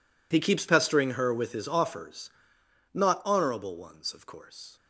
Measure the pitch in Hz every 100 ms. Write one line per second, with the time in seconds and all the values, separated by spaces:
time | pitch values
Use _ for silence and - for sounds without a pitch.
0 | _ _ _ 160 170 180 - 165 - 151
1 | 135 123 127 117 117 113 104 165 165 92
2 | 78 - - _ _ _ _ _ _ 175
3 | 190 180 196 202 147 113 98 85 85 78
4 | 76 - - 85 - - - -